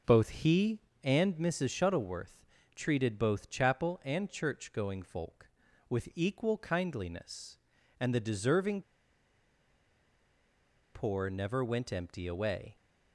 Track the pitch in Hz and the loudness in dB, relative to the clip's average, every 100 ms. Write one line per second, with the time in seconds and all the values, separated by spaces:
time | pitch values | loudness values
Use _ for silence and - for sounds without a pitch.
0 | - 117 110 - 156 175 214 214 _ _ | 8 6 6 2 4 4 4 -2 _ _
1 | 139 139 196 160 170 160 135 - 185 180 | 0 2 2 0 -2 0 -2 2 2 2
2 | 95 87 - - _ _ _ - - 143 | -2 -6 -8 -18 _ _ _ -8 0 2
3 | 127 104 110 101 - - 131 135 170 180 | 2 2 0 0 -4 0 0 2 -4 -4
4 | 135 160 202 - 156 120 - - 101 95 | -4 -4 -4 -4 -4 -4 -8 -6 -4 -6
5 | - 90 82 _ - _ _ _ _ 120 | -8 -8 -8 _ -20 _ _ _ _ -4
6 | - - 180 - 220 214 - 175 185 127 | -4 -2 -2 0 -2 -2 -2 -2 -2 -4
7 | 90 87 - - - - _ _ _ _ | -6 -8 -12 -16 -16 -20 _ _ _ _
8 | 123 123 107 104 117 175 190 202 - _ | 0 2 0 0 2 2 2 -4 -8 _
9 | _ _ _ _ _ _ _ _ _ _ | _ _ _ _ _ _ _ _ _ _
10 | _ _ _ _ _ _ _ _ _ - | _ _ _ _ _ _ _ _ _ -6
11 | 113 98 95 95 98 127 120 120 127 92 | -2 0 -2 -2 -2 -2 -2 -2 -2 -6
12 | 87 - 87 87 107 90 - - _ _ | -6 -6 -6 -2 -2 -4 -8 -18 _ _
13 | _ | _